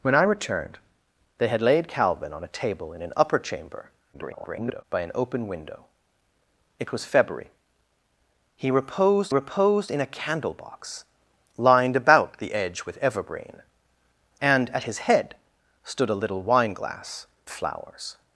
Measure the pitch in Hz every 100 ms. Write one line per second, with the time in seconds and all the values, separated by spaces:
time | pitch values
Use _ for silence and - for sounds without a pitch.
0 | 135 139 190 202 - 92 73 - _ _
1 | _ _ _ _ 117 113 113 151 165 143
2 | 101 80 76 76 85 - 120 90 80 85
3 | 85 - 156 147 - - - - - _
4 | _ - - - - 85 117 - _ 90
5 | 85 - 123 127 107 87 76 - _ _
6 | _ _ _ _ _ _ _ _ 120 120
7 | - 139 - 65 - _ _ _ _ _
8 | _ _ _ _ _ _ 131 131 135 -
9 | 190 202 190 139 139 - 196 208 202 143
10 | 135 - 151 160 - - - - - -
11 | _ _ _ _ _ - 123 127 127 131
12 | 123 151 98 - 107 104 92 87 - -
13 | 135 107 85 80 - - _ _ _ _
14 | _ _ _ _ 143 135 120 135 - 107
15 | - 220 - - _ _ _ _ - -
16 | 120 101 101 95 92 123 113 95 - 90
17 | - - - _ - - 80 50 - -
18 | - - _